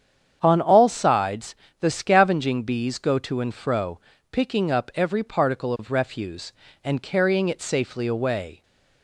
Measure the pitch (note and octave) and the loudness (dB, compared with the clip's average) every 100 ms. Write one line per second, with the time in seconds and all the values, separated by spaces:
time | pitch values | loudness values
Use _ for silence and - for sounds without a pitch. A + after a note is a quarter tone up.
0 | _ _ _ _ E3 E3+ D#3+ G3 A#3+ - | _ _ _ _ 4 4 6 6 6 2
1 | E3 A#2 G2 G#2+ - - _ _ E3 - | 2 2 0 -4 -12 -20 _ _ -4 -2
2 | - F#3+ F#3+ E3+ C3 B2+ A2 A#2+ A#2+ B2 | 4 6 6 2 0 -2 -2 -2 -4 -4
3 | D3+ C3+ - B2+ A#2+ - - A#2 F#2 F2 | -2 -2 -2 -4 -4 -6 -4 -2 -2 -8
4 | _ _ _ - B3+ A3+ F3+ B2+ - - | _ _ _ -4 -2 -2 0 -2 -2 -4
5 | F3 G#3 G#3+ - C#3 C3 B2+ A#2+ A2 C3 | -2 -2 -4 0 0 -2 -6 -6 -4 -4
6 | B2+ - G2 E2+ - _ - _ C#3 C#3 | -4 -6 -10 -10 -16 _ -20 _ -6 -6
7 | - F#3+ F#3 F#3+ F#3+ - - C#3 B2 B2 | -2 0 0 0 -2 -6 -4 -4 -4 -4
8 | A#2+ A#2 B2+ A2+ F2 D2+ _ _ _ _ | -4 -2 -2 -4 -6 -16 _ _ _ _